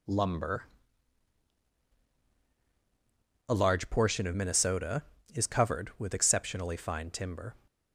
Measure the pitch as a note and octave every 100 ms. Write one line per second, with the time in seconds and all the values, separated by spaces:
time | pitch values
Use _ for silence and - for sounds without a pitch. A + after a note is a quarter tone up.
0 | - G2+ G2 E2+ D#2 G2+ - - _ _
1 | _ _ _ _ _ _ _ _ _ _
2 | _ _ _ _ _ _ _ _ _ _
3 | _ _ _ _ - G#2+ F#2+ F#2 - -
4 | A2 - F2+ G2 F#2 - F#2 F#2 D#2 C3
5 | - - _ - - - A2+ - G2+ -
6 | G2+ G2 - G2+ - F#2 F2 E2+ - D#2+
7 | E2 - F#2 E2 F#2+ - _ _ _